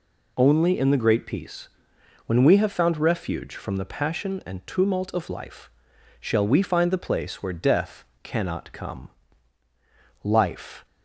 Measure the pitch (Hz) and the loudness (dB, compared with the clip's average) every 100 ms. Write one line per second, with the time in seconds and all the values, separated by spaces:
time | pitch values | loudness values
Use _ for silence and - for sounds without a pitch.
0 | _ _ _ - 135 156 170 - 139 139 | _ _ _ 2 4 4 2 2 2 4
1 | 113 117 - 92 - - - _ _ _ | 4 2 0 -8 -8 -16 -18 _ _ _
2 | _ _ - 117 135 202 208 - 170 156 | _ _ 0 4 6 6 4 2 0 2
3 | 156 175 - 80 - - - 98 95 - | 0 0 -4 -6 -6 -10 -4 -4 -4 -4
4 | 147 165 190 190 - 95 - - 196 185 | -4 -4 -6 -6 -8 -10 -6 -2 0 -2
5 | 185 180 - - - - - _ _ _ | -4 -6 -6 -10 -10 -16 -20 _ _ _
6 | - - - 110 104 147 196 175 175 180 | -20 -16 -2 0 2 2 2 0 0 -2
7 | - 92 76 - 95 87 139 101 - - | -2 -2 -2 -6 -6 -2 2 2 0 -14
8 | _ _ - 117 95 85 - - 85 - | _ _ -6 -4 -2 -4 -8 -10 -10 -10
9 | - _ _ _ _ _ _ _ _ _ | -14 _ _ _ _ _ _ _ _ _
10 | _ _ 104 110 92 - - - _ _ | _ _ 2 2 2 -4 -16 -18 _ _